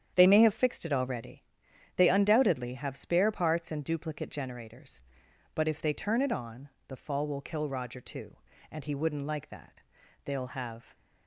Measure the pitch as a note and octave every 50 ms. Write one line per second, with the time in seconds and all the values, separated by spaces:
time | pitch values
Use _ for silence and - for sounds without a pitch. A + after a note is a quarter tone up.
0 | _ _ _ - F3+ F#3 G3 G#3+ A3+ A3 - - - B3 - - - D3 C#3+ B2+
1 | B2+ B2+ B2+ A#2 A2+ B2 - - _ _ _ _ _ _ _ - - _ _ -
2 | F#3 D3+ D#3+ G3+ G3+ G3+ G#3 B3 C4+ A3 D3+ C3+ B2 A#2+ B2+ B2 C3+ C#3 C3 -
3 | - _ E3+ F3 G3 G#3+ G#3 - F3+ D#3+ E3 E3+ - - D#3+ D3+ C#3+ - E3 D#3
4 | - D#3+ D3 - D#3 - - D3 C3+ B2+ B2 B2 A#2 A2 A#2 B2+ - - - -
5 | - - _ _ _ _ _ _ _ _ _ - D#3 D#3 D3+ - - D3+ D3 -
6 | - G#3 A3 B3 C#4 C4+ A#3 C3+ A#2+ A#2 A2+ B2 C#3 C#3+ _ _ _ - C3 -
7 | - - C#3+ C#3+ D3+ D3 C#3+ C#3 - - - D3+ D3+ C#3+ C3+ B2+ B2+ B2 - C3
8 | - - - C3+ G#2+ F#2 - - _ _ _ - - - - B2+ B2 D3 C#3+ C#3
9 | D3+ D#3 D3 D3 C#3 D3 D3+ D3 - _ G#2+ E2+ A#1+ - _ - _ _ _ _
10 | _ _ _ _ _ C#3+ C#3 C3+ B2+ A#2+ - C3+ B2+ A#2 A2+ A#2 - - - _
11 | _ _ _ _ _